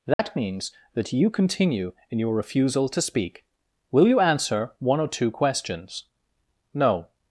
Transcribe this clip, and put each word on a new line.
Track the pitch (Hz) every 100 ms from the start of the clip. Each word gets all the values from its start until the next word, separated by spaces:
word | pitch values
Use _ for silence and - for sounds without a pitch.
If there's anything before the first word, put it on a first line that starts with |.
| -
"That | 143 220
means | - 104 95 - - _
that | - 107
you | 127 208
continue | - 185 - 185 110 92 _ _
in | 113
your | 113
refusal | 110 104 139 135 135 135
to | -
speak. | - 120 90 - _ _ _ _ _
Will | 127 214
you | 254
answer | 180 147 - 107 117 _
one | 127 143
or | 151
two | - 117
questions?" | - 143 127 - 85 90 - - _ _ _ _ _ _
"No." | 143 135 90 85 _ _